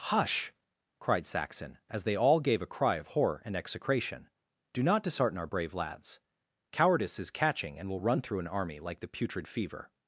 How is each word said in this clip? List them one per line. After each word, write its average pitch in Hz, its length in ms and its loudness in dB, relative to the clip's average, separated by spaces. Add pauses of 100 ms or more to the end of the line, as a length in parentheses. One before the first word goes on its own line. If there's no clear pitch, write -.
'Hush!' - 460 0 (460)
cried 92 300 2
Saxon, 73 500 -4 (100)
as 101 180 -4
they 107 100 4
all 135 240 6
gave 127 200 4
a 87 60 -2
cry 113 300 2
of 78 140 -8
horror 95 340 2
and 104 100 -4
execration; - 760 -2 (420)
'do 123 100 0
not 202 220 4
dishearten 120 340 0
our 85 80 -4
brave 82 300 -2
lads! - 460 -6 (500)
Cowardice 160 480 2
is 87 120 -6
catching 85 460 -2
and 92 120 -8
will 95 100 -2
run 113 220 2
through 104 180 -4
an 87 80 -4
army 85 320 -4
like 85 220 -8
the - 80 -8
putrid 95 400 -4
fever. 90 420 -6 (160)